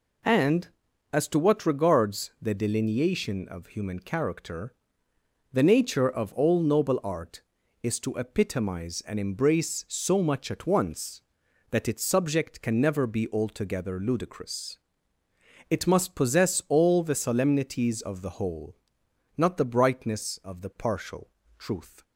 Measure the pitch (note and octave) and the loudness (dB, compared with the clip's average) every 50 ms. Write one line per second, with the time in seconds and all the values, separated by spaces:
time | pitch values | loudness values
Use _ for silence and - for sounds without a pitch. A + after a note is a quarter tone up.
0 | _ _ _ _ _ - A#3 G3+ C3 C#3 D#3 F3 - - _ _ _ _ _ _ | _ _ _ _ _ 2 4 4 6 4 2 2 0 -6 _ _ _ _ _ _
1 | _ _ - D3+ - - - D3+ D#3 G3+ G#3+ - - E3 D3 C#3 D#3 F3 E3 B2+ | _ _ -2 -2 -2 2 0 4 4 4 4 4 2 -2 0 2 4 4 6 6
2 | A2 G#2 G2+ - - - _ _ - A2 G#2+ G2 G#2+ G#2 G#2 A2 A2 A2 G#2+ A#2+ | 4 2 -2 -8 -10 -10 _ _ -4 -4 -2 0 0 0 2 2 2 2 2 2
3 | D3+ F#3 F#3 - - - G2 F#2+ F2 - - F2+ - - - A2 G2+ F#2+ F#2 F2+ | 0 0 0 -2 -4 -4 -4 -4 -6 -8 -12 -14 -14 -10 -8 -6 -6 -6 -6 -8
4 | - - - E3 D3 G2 E2+ - - - E2+ E2 G2+ C3+ _ _ _ _ _ _ | -8 -6 -4 -4 -4 -4 -6 -8 -12 -12 -10 -10 -10 -12 _ _ _ _ _ _
5 | _ _ _ _ _ _ _ _ _ _ - B2+ C3+ F3 A3 C4 A#3+ - - C#3+ | _ _ _ _ _ _ _ _ _ _ 0 4 6 6 6 6 4 0 0 0
6 | B2+ B2+ - - A2 G2+ - - C#3 E3 F3 F3 E3+ D3 D3 D3+ D3 C#3 B2+ - | 0 0 0 -2 -6 -4 -2 0 2 2 4 2 2 2 2 2 2 2 0 -2
7 | - G2+ F#2+ E2 E2+ - - - _ _ _ _ _ _ _ _ - A#2+ - - | -2 -6 -6 -8 -10 -14 -18 -20 _ _ _ _ _ _ _ _ -4 -4 -4 -4
8 | - C3+ A#2 G#2 B2+ - _ - G#3+ - - C3+ G#2+ G2 F2+ E2+ E2 E2+ E2+ - | -6 -6 -6 -6 -8 -4 _ 0 0 0 0 -2 -2 -2 -4 -6 -8 -8 -10 -10
9 | - - G#2+ G#2+ G2+ G2 F#2+ F2+ C3 D3 D#3+ E3 D#3 - - - - _ - - | -8 -6 -6 -4 -4 -4 -2 2 2 2 2 2 0 -4 -8 -10 -10 _ -10 -6
10 | - - F3+ G3+ F3+ D3+ C#3 - - - G#2 - - E3 G3 F#3 G#2+ E2+ D2 - | -2 0 0 2 2 0 -2 -2 -6 -10 -10 -6 -2 0 0 0 0 -2 -6 -10
11 | - - - - _ _ _ _ _ _ _ _ _ _ - A#2 - - G#2+ - | -12 -12 -14 -18 _ _ _ _ _ _ _ _ _ _ -2 -2 0 -2 -4 -4
12 | - - - F#3+ F3+ D3+ D3 D#3+ D3+ - - - - A#2+ A2+ A2+ C3+ D#3 D3+ D3 | -2 0 2 2 2 2 -2 -2 -2 -2 -10 -8 -4 0 0 2 2 2 2 0
13 | C3 A#2 G#2+ A2 A2 - - G#2+ A2 G#2+ - - G#2 F2+ F#2+ F#2 F2+ F#2+ F#2 F#2 | -2 0 0 -2 -2 -2 -2 -2 -2 -2 -4 -8 -6 -4 -4 -4 -4 -6 -6 -4
14 | G2 A#2 B2+ A2 F#2 - - - - - - - - - - _ _ _ _ _ | -2 -2 -2 -2 -4 -10 -12 -16 -12 -12 -10 -10 -10 -14 -16 _ _ _ _ _
15 | _ _ _ _ _ _ _ _ _ _ - - - _ D#3+ D3+ - F3 F3+ F3+ | _ _ _ _ _ _ _ _ _ _ -20 -20 -4 _ -2 0 2 4 4 4
16 | F3+ - _ - C#3+ A#2+ C3 F3 F#3 F3 - - - _ C#3+ D3+ E3+ F3 F3 F3 | 2 -2 _ -2 0 2 4 4 2 4 0 -4 -2 _ 4 4 6 6 4 2
17 | E3+ D#3+ C#3 - - C3 A#2+ A#2+ C3 C#3+ C#3+ C#3 C3 - - B2+ A#2+ A#2+ A2+ A2+ | 2 0 -4 -2 0 0 0 2 2 2 2 2 0 -2 -2 0 0 0 0 -2
18 | - - G2 F#2 F#2 F#2 - - G#2+ F2+ E2 D#2 D2+ - - _ _ _ _ _ | -6 -8 -10 -8 -8 -10 -6 -4 -4 -4 -4 -8 -12 -14 -18 _ _ _ _ _
19 | _ _ _ _ _ _ _ - D#3 F3+ F3+ - C#3+ B2 A#2 B2 B2+ C3 B2+ - | _ _ _ _ _ _ _ 0 0 0 2 0 -2 0 4 4 4 4 2 0
20 | - A#2 A2 G#2 - - - - _ F#2+ F#2 F2+ F2+ F#2+ _ - - A#2 G#2 F2 | -4 -4 -4 -4 -6 -8 -10 -10 _ -14 -14 -10 -12 -12 _ -4 -2 -2 -2 -2
21 | - - - D#2 - _ _ _ _ _ _ _ - - A2 E2+ - - - - | -6 -12 -14 -14 -16 _ _ _ _ _ _ _ -6 -6 -6 -6 -6 -16 -20 -20
22 | _ _ _ | _ _ _